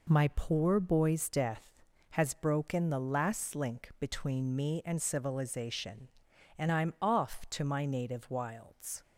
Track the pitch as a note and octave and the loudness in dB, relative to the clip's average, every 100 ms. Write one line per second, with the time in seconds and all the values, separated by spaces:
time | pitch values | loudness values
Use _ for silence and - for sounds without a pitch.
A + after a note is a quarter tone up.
0 | - D3+ D3 - - D#3 E3 G3+ F3+ D#3+ | 6 6 6 0 0 2 4 2 4 4
1 | D#3 D#3 - C#3+ A#2+ A2 - - - _ | 4 2 0 0 0 -2 -14 -20 -20 _
2 | _ - D3 - D#3 D3+ D3+ F3 E3+ C3+ | _ 0 0 0 0 0 0 0 2 0
3 | C3 C#3+ E3 A3 - D3 C3+ A#2+ - - | 0 2 2 0 -4 -2 -4 -4 -12 -8
4 | C#3+ - C#3+ C3 C3 C3 C#3+ D#3+ - E3 | -6 -2 -2 0 0 0 0 -2 -2 -2
5 | - D3 C3+ C3 B2+ B2+ A#2 - F#2+ A2 | 0 -2 -2 -2 -4 -4 -6 -6 -8 -12
6 | C3 - _ - - - D#3 D#3+ D#3+ - | -18 -20 _ -20 -20 -2 0 2 0 0
7 | G3 A3+ C3+ - - - C#3+ C#3+ C#3+ C3 | 2 2 0 -6 -8 -4 -2 0 0 -2
8 | B2 B2 - B2+ A#2+ A2+ - - - - | -2 -6 -4 -4 -4 -8 -18 -16 -12 -12
9 | _ | _